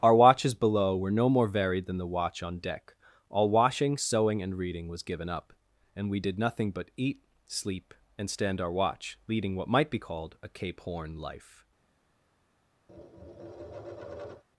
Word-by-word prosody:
Our 115 0 +9
watches 130 +2 +9
below 100 -3 +3
were 95 +1 -2
no 115 +4 +4
more 125 -3 +5
varied 95 -2 0
than 90 0 -5
the 90 - -5
watch 90 0 -3
on 90 0 -7
deck. 85 - -8 0.3
All 105 +1 +3
washing, 130 +5 +4
sewing, 110 -4 +2
and 95 0 -6
reading 90 -2 -6
was 85 0 -9
given 85 -1 -7
up; 85 -3 -7 0.4
and 100 +1 -4
we 100 0 -1
did 100 0 -3
nothing 115 -2 -1
but 90 -1 -9
eat, 135 +1 -2 0.3
sleep, 95 -3 -6 0.2
and 100 - -5
stand 95 -1 -2
our 85 -2 -2
watch, 95 +2 -2
leading 110 -4 -2
what 95 - -6
might 150 +5 +4
be 115 - -2
called 80 -5 -10
a - - -13
Cape 90 - -9
Horn 80 -3 -9
life. 80 - -14
100 Hz, 165 wpm, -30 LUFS, 90-115 Hz, 0.4 s, Our